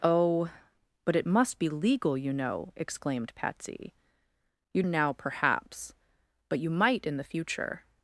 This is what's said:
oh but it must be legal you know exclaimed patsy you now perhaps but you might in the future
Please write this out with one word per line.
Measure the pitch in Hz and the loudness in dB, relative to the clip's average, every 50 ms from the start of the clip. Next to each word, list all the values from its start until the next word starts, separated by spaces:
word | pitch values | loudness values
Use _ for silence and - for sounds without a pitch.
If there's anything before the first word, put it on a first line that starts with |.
oh | - 170 170 170 175 170 170 170 170 165 - - _ _ _ _ _ _ _ _ _ | 4 4 6 6 4 4 2 0 0 -2 -6 -16 _ _ _ _ _ _ _ _ _
but | 170 170 | 0 0
it | 165 - | 0 2
must | 175 185 226 254 - - _ | 4 4 4 4 2 0 _
be | 170 156 | -2 -2
legal | 151 151 165 226 277 262 - 160 135 | -2 0 2 0 0 2 0 0 0
you | 135 135 139 135 | 0 -2 -2 -2
know | 139 131 123 95 85 - 185 _ | -2 -2 -2 -4 -4 -6 -10 _
exclaimed | - - - - - - 285 - 247 226 - - | -10 -8 -8 -8 -6 -4 -4 -2 -2 -4 -8 -8
patsy | - - - - _ - - - - - - _ _ _ _ _ _ _ _ _ _ _ _ _ _ _ _ - | -6 -6 -6 -4 _ -14 -12 -12 -12 -14 -16 _ _ _ _ _ _ _ _ _ _ _ _ _ _ _ _ -2
you | 185 185 | 0 0
now | 180 170 156 151 147 135 | 2 2 2 2 2 0
perhaps | - - 139 - - - 139 104 - - - - - - - - _ _ _ _ _ _ _ _ _ _ _ | -2 -6 -8 -2 0 2 2 2 2 0 -4 -16 -16 -16 -16 -16 _ _ _ _ _ _ _ _ _ _ _
but | 170 131 | -2 -2
you | 160 165 | 0 0
might | 165 175 208 247 262 202 - | 2 4 4 4 2 0 -2
in | 160 147 | -4 -4
the | 135 | -4
future | 135 - - 165 165 - - - - - - - _ _ _ _ | -6 -6 -6 -6 -6 -4 -6 -6 -6 -6 -8 -12 _ _ _ _